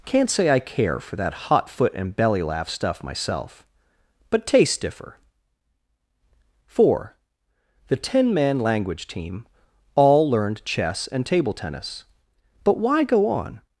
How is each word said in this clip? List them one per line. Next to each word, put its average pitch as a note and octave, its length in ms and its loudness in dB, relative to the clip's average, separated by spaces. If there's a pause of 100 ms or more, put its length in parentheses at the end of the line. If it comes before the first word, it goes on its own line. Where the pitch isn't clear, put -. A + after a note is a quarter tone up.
Can't C4 240 2
say F3 200 2
I C3+ 100 4
care F#2 400 -2
for - 160 -12
that F#2 180 -4
hot - 360 0
foot - 240 0
and F#2+ 220 -6
belly G#2+ 280 2
laugh D#2 260 -4
stuff - 340 -6
myself, - 640 -8 (640)
but A3+ 180 -2
tastes - 300 4
differ. - 400 -10 (1500)
"Four, - 520 2 (720)
the C#3 80 2
ten B3+ 380 0
man C#3 260 2
language G#2+ 480 -2
team F#2 400 -10 (480)
all C#3+ 340 6
learned G#2+ 360 -2
chess - 420 -4
and B2+ 180 -4
table D#3 280 0
tennis. - 520 -10 (580)
"But G3+ 140 2
why C#4 260 2
go A3 240 2
on? A2 340 -6 (200)